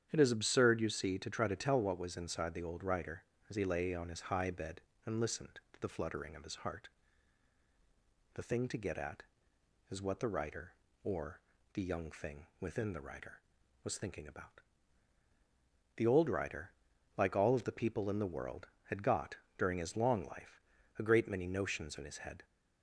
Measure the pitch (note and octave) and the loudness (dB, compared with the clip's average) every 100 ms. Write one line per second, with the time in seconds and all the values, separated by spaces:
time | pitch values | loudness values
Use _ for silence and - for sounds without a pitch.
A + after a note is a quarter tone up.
0 | _ D#3+ C3 A2+ - - B2 A2+ A2 - | _ 6 6 6 2 6 8 6 2 0
1 | G2 F#2+ - - G#2+ F#2+ C#3 C3+ G2 F2+ | -2 -2 -4 0 0 2 2 4 2 0
2 | F2+ F2 F2 - E2+ E2+ E2+ F2 F#2+ F#2 | -4 -6 -6 -4 -2 -2 -6 -4 0 0
3 | D#2 D#2 _ _ _ G#2 F#2+ F2 F2+ F2 | -2 -10 _ _ _ -2 0 2 0 -2
4 | F2 E2 - F#2+ F#2 F2 D#2+ - _ _ | -6 -8 -2 0 0 -2 -8 -10 _ _
5 | - A2 A2+ - - - _ - G2+ - | -6 -2 -2 -2 -10 -18 _ -8 -8 -4
6 | E2 D#2 D2 D#2 D#2+ - G2 D#2 - _ | -4 -4 -8 -12 -14 -6 -6 -6 -16 _
7 | _ _ _ _ _ _ _ _ _ _ | _ _ _ _ _ _ _ _ _ _
8 | _ _ _ - - A#2+ B2 B2 G2 D#2 | _ _ _ -14 -4 -2 -2 -2 -4 -4
9 | C#2+ G#2 - _ _ _ _ _ _ G2 | -6 -8 -20 _ _ _ _ _ _ -4
10 | G2 F#2+ A#2+ F2 D2+ E2+ F2 _ _ _ | -2 0 0 0 -2 -6 -14 _ _ _
11 | - F2+ D2+ - _ _ _ - F2+ E2+ | -2 -2 -4 -10 _ _ _ -4 -2 -2
12 | D#2+ - D#2+ C#2+ E2+ _ F2+ B2 A2 E2 | -4 -8 -10 -10 -18 _ -6 -2 -4 -4
13 | C#2 - - - _ _ _ _ G#2+ - | -10 -14 -16 -18 _ _ _ _ -8 -6
14 | G2 - D2+ D#2 D#2 - _ _ _ _ | -6 -8 -14 -14 -18 -20 _ _ _ _
15 | _ _ _ _ _ _ _ _ _ - | _ _ _ _ _ _ _ _ _ 2
16 | A2+ C#3 E3 D2+ C#2+ C#2+ G2 _ _ _ | 6 6 6 0 -2 -6 -12 _ _ _
17 | _ - G2 G2+ G#2 B2+ - - A2+ A2+ | _ 2 2 6 4 4 0 0 0 0
18 | G2+ G2+ G2+ D2+ B1+ - - _ - G2 | -2 0 0 -2 -6 -8 -14 _ -8 -2
19 | G2+ F#2+ C#2 - _ - G2 F2+ D#2+ A2 | 2 2 0 -14 _ 0 0 2 -2 0
20 | A#2+ A2 C#2 - - - _ _ _ - | 2 2 -2 -10 -14 -20 _ _ _ -6
21 | A2 A2+ G#2+ F#2+ F2+ F#2+ G2 - D#2 - | 6 6 6 -2 0 0 -2 -4 -6 -8
22 | C#2+ - C#2+ D#2+ - _ _ _ | -10 -10 -12 -12 -18 _ _ _